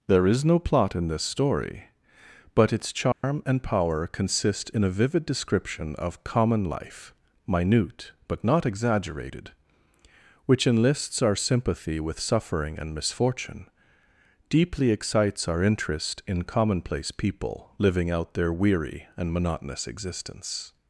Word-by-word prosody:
There 95 -1 +6
is 120 +8 +4
no 170 +2 +6
plot 100 - +2
in 85 -2 -1
this 80 -1 -3
story, 140 0 -1 0.7
but 110 0 +6
its 110 - -2
charm 130 +3 -1
and 130 -1 +1
power 85 -5 0
consist 100 +1 0
in 110 - +1
a 95 - +3
vivid 130 - +1
description 80 - -3
of 85 0 -7
common 115 -2 +2
life, 75 -5 -8 0.3
minute 90 +3 +1 0.2
but 95 - -5
not 160 +9 +4
exaggerated, 100 - -2 0.9
which 130 +1 +4
enlists 125 +4 +3
our 100 - +4
sympathy 95 -9 0
with 80 0 -6
suffering 75 +1 -1
and 80 +1 -8
misfortune, 125 - -2 0.8
deeply 150 -5 +3
excites 105 -2 +1
our 85 +1 0
interest 100 -7 0
in 90 -3 -2
commonplace 105 -3 -1
people - - -6
living 90 -4 +2
out 85 -1 -3
their 85 -1 0
weary 85 -5 0
and 85 -2 -4
monotonous 80 -8 -3
existence. - - -8
100 Hz, 130 wpm, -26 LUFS, 85-120 Hz, 0.9 s, There